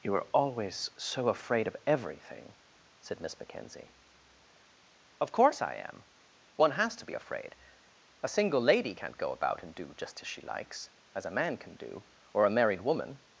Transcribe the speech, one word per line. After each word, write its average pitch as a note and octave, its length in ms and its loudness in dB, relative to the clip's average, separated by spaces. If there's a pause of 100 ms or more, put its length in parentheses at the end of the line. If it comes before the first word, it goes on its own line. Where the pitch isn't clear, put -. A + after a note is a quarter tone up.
"You G2+ 140 0
are F#2 180 2
always A#2+ 640 0
so - 320 -2
afraid A2 380 0
of - 80 -4 (100)
everything," G#2+ 680 -2 (480)
said - 180 -8
Miss D#2+ 200 -8
Mackenzie. - 520 -14 (1300)
"Of C#3+ 120 0
course C#4+ 300 6
I C2 140 -2
am; - 280 -12 (520)
one D3+ 160 8
has G#3+ 260 0
to - 80 -14
be - 100 -8
afraid. - 420 -8 (680)
A - 60 -2
single F3+ 320 4
lady B2+ 340 4
can't C2+ 260 -8
go C2+ 120 -2
about - 320 -2
and E2 120 -14
do D2 220 -10
just - 240 -10
as - 60 -14
she - 140 -10
likes, - 500 -10 (240)
as - 120 -6
a E2+ 40 -4
man C3+ 260 -2
can - 180 -16
do, - 280 -12 (300)
or G#2+ 120 6
a G2+ 60 6
married G#2+ 300 4
woman." C#3 380 -2 (220)